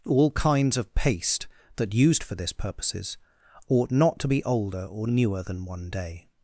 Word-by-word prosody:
All 145 +1 +5
kinds 140 -4 +2
of 115 -5 -4
paste 125 - 0 0.3
that 110 -3 -3
used 145 +7 +5
for - - -9
this 90 -2 -4
purposes, - - -5 0.5
ought 125 -1 +2
not 155 +5 +4
to 140 - -2
be 135 +1 +1
older 100 -7 -2
or 110 +4 -7
newer 115 -6 +1
than 90 -1 -8
one 90 -1 -10
day. 85 -2 -9
115 Hz, 175 wpm, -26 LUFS, 95-135 Hz, 0.5 s, All